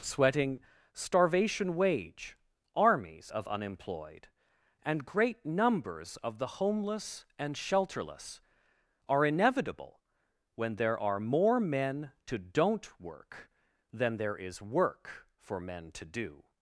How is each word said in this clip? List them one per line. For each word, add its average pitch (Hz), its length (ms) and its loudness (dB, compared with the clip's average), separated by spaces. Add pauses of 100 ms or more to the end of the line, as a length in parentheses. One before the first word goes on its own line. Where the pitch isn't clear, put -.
Sweating, 135 580 2 (320)
starvation 180 800 4
wage, 160 640 -2 (380)
armies 143 560 2
of 107 200 -6
unemployed, 95 800 -6 (540)
and 151 240 -2
great 226 400 0
numbers 151 720 0
of 113 200 -6
the 123 100 -2
homeless 208 800 -4 (120)
and 147 180 -4
shelterless 123 840 -2 (680)
are 143 180 6
inevitable 165 760 0 (540)
when 113 200 -2
there 113 240 2
are 101 200 0
more 175 400 4
men 139 520 -2 (140)
to 123 120 -4
don't 156 640 0
work - 500 -14 (420)
than 113 260 0
there 104 180 -2
is 92 260 -10
work 127 680 -2 (100)
for 95 220 -8
men 87 320 -10
to - 140 -12
do. 80 380 -8 (180)